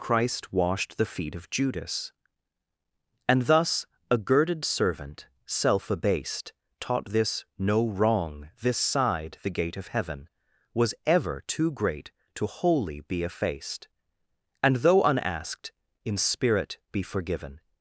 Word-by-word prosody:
Christ 120 +1 0
washed 95 0 0
the 110 - +3
feet 85 -7 -7
of 85 +1 -12
Judas! 135 -1 -2 1.2
And 130 0 +6
thus 160 +5 +4 0.2
a 125 - +5
girded 150 - +3
servant, 70 +1 -1 0.2
self - - +1
abased, - - -1 0.3
Taught - - -3
this 110 0 +1
no 105 +4 +2
wrong 95 -9 0
this 125 -1 +1
side 80 0 +1
the 100 - -1
gate 85 -1 -3
of 95 -2 -9
heaven 80 -1 -4 0.5
Was 120 -3 +2
ever 170 +3 +2
too 165 +1 +1
great 75 - -3 0.2
to - - -3
wholly 110 - 0
be 85 +2 -4
effaced, 85 - -4 0.7
And 135 -1 +6
though 175 +9 +6
unasked, 95 - -1 0.3
in 100 -3 -3
spirit - - +2 0.2
be 100 - -1
forgiven. 85 -6 -5
105 Hz, 130 wpm, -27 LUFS, 85-130 Hz, 1.2 s, And